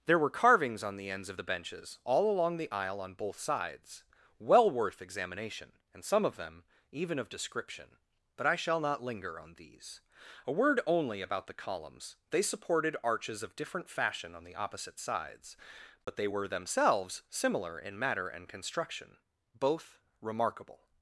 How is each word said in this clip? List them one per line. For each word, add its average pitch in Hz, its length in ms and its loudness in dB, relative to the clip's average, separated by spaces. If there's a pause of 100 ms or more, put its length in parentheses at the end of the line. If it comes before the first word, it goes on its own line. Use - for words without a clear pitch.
There 170 140 6
were 151 120 4
carvings 143 520 6
on 101 120 -4
the 98 160 -6
ends 95 180 -6
of 95 80 -8
the 92 80 -8
benches 90 640 -6
all 185 260 4
along 175 240 2
the 165 160 -6
aisle 98 300 -2
on 92 140 -10
both 104 220 -4
sides, 87 680 -4 (320)
well 190 320 8
worth 113 320 0
examination, 92 720 -6 (200)
and 92 120 -16
some 208 180 4
of 139 140 0
them 82 260 -10 (280)
even 165 280 -4
of 110 80 -4
description; - 720 -8 (400)
but 131 100 2
I 170 80 6
shall 165 240 0
not 147 240 0
linger 95 340 -6
on 82 180 -16
these. - 440 -18 (480)
A 131 60 -2
word 254 320 4
only 143 360 2
about 95 260 -2
the - 120 -12
columns: 78 560 -8 (140)
they 170 120 4
supported 160 640 0
arches 110 400 0
of - 140 -10
different 160 320 -6
fashion 104 460 -2
on 85 100 -14
the 90 100 -16
opposite - 440 -6
sides, 78 580 -6 (440)
but - 140 -8
they 104 140 0
were 98 200 -2
themselves 98 800 0
similar 92 520 -2
in 98 180 -10
matter 107 300 0
and 87 200 -10
construction, - 680 -8 (400)
both 147 400 0 (240)
remarkable. 110 680 -2 (140)